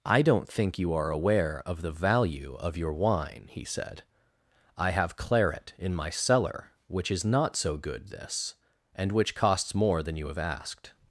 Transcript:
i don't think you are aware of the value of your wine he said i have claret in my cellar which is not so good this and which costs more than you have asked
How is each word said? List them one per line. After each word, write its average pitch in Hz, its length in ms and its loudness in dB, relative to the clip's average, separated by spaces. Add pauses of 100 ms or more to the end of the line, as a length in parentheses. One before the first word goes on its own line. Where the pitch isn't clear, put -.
i 117 160 4
don't 143 280 4
think 98 300 0
you 87 140 0
are 78 180 0
aware 80 540 2
of 87 160 -6
the 82 100 -4
value 80 640 0
of 85 220 -4
your 80 160 -2
wine 78 560 -2
he - 140 -10
said - 400 -8 (720)
i 90 140 0
have 87 240 0
claret - 600 2
in 92 160 -4
my 78 160 -2
cellar - 640 0 (160)
which 90 240 -2
is 90 120 0
not 127 320 2
so 78 220 0
good 76 320 -8
this - 460 -8 (380)
and 95 180 -2
which 107 240 2
costs - 380 2
more 98 300 2
than 80 140 -4
you 73 100 -4
have 78 100 -6
asked - 560 -6 (160)